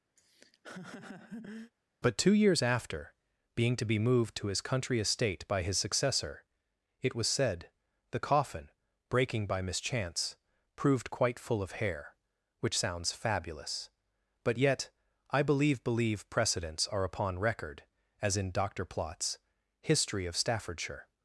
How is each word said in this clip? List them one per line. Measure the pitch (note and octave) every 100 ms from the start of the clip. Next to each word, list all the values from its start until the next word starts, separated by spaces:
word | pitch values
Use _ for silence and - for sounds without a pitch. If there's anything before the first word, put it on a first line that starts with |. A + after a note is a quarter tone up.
| _ _ _ _ - _ - F#3 F3+ G3+ - F#3 - A3+ A3+ A3 A#3 _ _ _
But | B2 -
two | F3+
years | G#3 G#3 D3+
after, | B2 B2 - D2+ C#2+ _ _ _ _ -
being | A#2 B2
to | A2
be | G#2+
moved | A2+ B2 A2+ -
to | G#2
his | F#2+
country | - C3 - A#2+
estate | G2+ - A2+ E2+ -
by | G2
his | F2 F#2
successor, | - - C#3 - D#2 C#2 _ _ _ _ _ _
it | C3 A#2
was | G#2+
said | - C3 F2 - _ _ _ _
the | A#2
coffin, | - D3 C#3 E2 D2 _ _ _ _
breaking | B2 C3 A2+ G2+
by | F#2+
mischance, | F#2 F2 - B2 F2 - - - _ _ _ -
proved | C#3+ C3+ -
quite | - B2 B2
full | - A2+
of | F#2+ -
Hair: | G#2+ D2+ - _ _ _ _ _
which | A#2
sounds | - G#2+ F2 E2+
fabulous, | - A2+ G2 E2+ D2+ - - - _ _ _ _ _
but | - A#2
yet | C#3 C3 - _ _ _ _
I | C3+
believe | D3 C#3 D3 B2+
believe | - A#2 A#2 G#2 -
precedents | - A2+ - E2 D#2+ -
are | G#2
upon | F#2+ - G2+ F2+
record, | A2 G#2+ D#2 C#2+ _ _ _ _
as | G#2+
in | G2 F#2+
Doctor | F2+ G2 - F#2
Plot's | - E2 - - - _ _ _ _
History | - D#3 - G2+
of | F2
Staffordshire. | E2+ - A2+ - D#2+ - C#2 - _